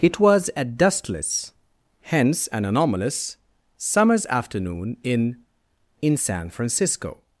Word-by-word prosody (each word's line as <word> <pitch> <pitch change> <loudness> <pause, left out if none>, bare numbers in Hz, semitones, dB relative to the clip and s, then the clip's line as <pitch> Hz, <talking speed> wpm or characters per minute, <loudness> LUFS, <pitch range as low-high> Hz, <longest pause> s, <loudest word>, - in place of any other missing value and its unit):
It 170 +4 +4
was 205 -3 +6
a 140 - -1
dustless, 120 - 0 0.5
hence 140 +7 +2
an 110 -2 -3
anomalous, 120 +12 -1 0.4
summer's 220 +1 +3
afternoon 105 -3 -4
in 120 -1 -1 0.6
in 150 0 +2
San 85 -9 -2
Francisco. 120 - -1
125 Hz, 105 wpm, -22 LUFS, 110-180 Hz, 0.6 s, was